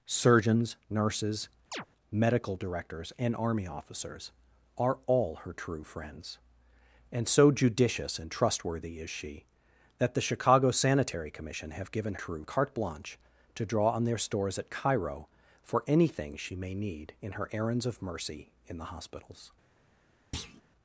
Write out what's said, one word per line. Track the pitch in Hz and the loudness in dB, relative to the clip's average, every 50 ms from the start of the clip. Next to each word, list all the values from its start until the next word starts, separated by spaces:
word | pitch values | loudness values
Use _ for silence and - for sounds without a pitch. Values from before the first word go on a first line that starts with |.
| _ | _
"Surgeons, | - - - - 127 120 113 101 113 110 117 117 113 - _ _ _ | -4 -4 4 6 8 8 8 6 6 4 4 2 0 -4 _ _ _
nurses, | 101 107 107 107 - - 110 104 107 107 - - _ _ _ _ - - - _ _ _ _ _ | -2 0 0 0 0 -2 -4 -4 -4 -4 -8 -10 _ _ _ _ -10 -10 -10 _ _ _ _ _
medical | 107 107 113 117 120 117 - - 95 | 0 2 4 4 2 2 0 -2 -6
directors, | 90 104 - - 85 - _ - 82 85 - - | -6 -4 -6 -4 -6 -6 _ -12 -12 -10 -12 -6
and | - 123 117 117 | -4 -2 -2 -2
army | - 113 117 113 107 95 | 0 -2 0 0 -2 -4
officers, | 87 82 - - - - - - 78 - 98 - - - _ _ _ _ _ _ _ _ | -6 -8 -10 -12 -10 -10 -10 -8 -8 -12 -14 -16 -18 -18 _ _ _ _ _ _ _ _
are | - 120 127 135 - - | 0 0 0 0 0 2
all | - 127 127 110 82 78 | 2 4 4 4 0 -4
her | - - 92 85 | -8 -10 -12 -10
true | - - - 85 78 76 | -10 -8 -8 -8 -8 -8
friends, | - - 85 78 - - 76 - - - - _ _ _ _ _ _ _ _ _ _ _ - _ _ | -10 -12 -12 -12 -10 -14 -14 -14 -14 -16 -16 _ _ _ _ _ _ _ _ _ _ _ -20 _ _
and | - 120 113 | -4 -2 2
so | - - - 143 147 | 4 8 10 10 10
judicious | 135 - - 123 104 - 123 113 - - 73 69 - - | 8 6 4 4 6 6 4 4 4 -2 -6 -6 -6 -8
and | 80 80 | -8 -10
trustworthy | - - 123 107 - - - 90 82 80 80 82 82 80 | 0 2 2 2 2 0 -4 -6 -6 -4 -6 -10 -10 -10
is | 82 82 | -10 -10
she, | - - - 76 73 76 - _ _ _ _ _ _ _ _ _ _ | -10 -10 -10 -10 -12 -14 -18 _ _ _ _ _ _ _ _ _ _
that | _ 127 123 - | _ -2 0 0
the | 135 | -2
Chicago | - - 127 - - 131 127 135 131 127 | -2 -2 -4 2 6 6 8 8 8 4
Sanitary | 120 - - 135 135 139 120 - - 87 78 76 | 4 4 4 4 4 4 2 0 -2 -6 -8 -8
Commission | - - 80 78 73 - - 80 | -10 -10 -10 -10 -10 -10 -10 -10
have | 73 92 92 - | -8 -10 -10 -6
given | - 110 104 110 95 | -6 -4 -4 -4 -6
true | - - - 87 78 | -6 -8 -8 -8 -8
carte | 78 - - 135 139 139 _ | -8 -4 0 0 0 0 _
blanche | 113 107 87 76 76 85 - - _ _ _ _ _ _ _ _ | -4 -4 -4 -4 -8 -12 -16 -16 _ _ _ _ _ _ _ _
to | - 117 | -6 -4
draw | 95 113 107 104 113 | 0 2 4 4 4
on | 117 113 117 | 4 2 0
their | 117 117 | 0 0
stores | 104 - - - 104 98 98 90 - | -2 -2 -2 -2 -2 -2 -2 -4 -6
at | - _ | -8 _
Cairo | - - - 139 135 113 87 78 69 71 78 _ _ _ _ _ _ _ _ | -10 -2 0 2 2 2 0 -2 -6 -8 -12 _ _ _ _ _ _ _ _
for | - - 120 - | -2 -2 -2 2
anything | - 147 165 170 151 - - 76 73 73 | 4 6 6 6 4 2 -6 -8 -8 -8
she | - - - 98 | -10 -10 -10 -8
may | 92 92 92 95 | -8 -6 -6 -6
need | 98 107 104 82 76 78 - - _ | -4 -4 -6 -6 -8 -12 -16 -16 _
in | - 104 87 | -12 -10 -6
her | 101 98 - | -8 -8 -6
errands | - 107 110 113 120 123 113 | -4 -2 -2 0 0 0 -2
of | 127 110 - | -4 -6 -6
mercy | 101 92 82 80 - - 78 73 - _ _ _ _ | -8 -8 -8 -8 -8 -10 -10 -12 -14 _ _ _ _
in | - 90 82 | -12 -12 -10
the | 78 | -10
hospitals. | - 87 78 - - - - - - - - - - _ _ _ _ _ _ _ _ _ _ _ _ _ _ _ _ - - - - - - _ _ _ _ | -10 -10 -12 -12 -12 -14 -16 -16 -18 -20 -20 -20 -20 _ _ _ _ _ _ _ _ _ _ _ _ _ _ _ _ -10 -10 -10 -12 -18 -20 _ _ _ _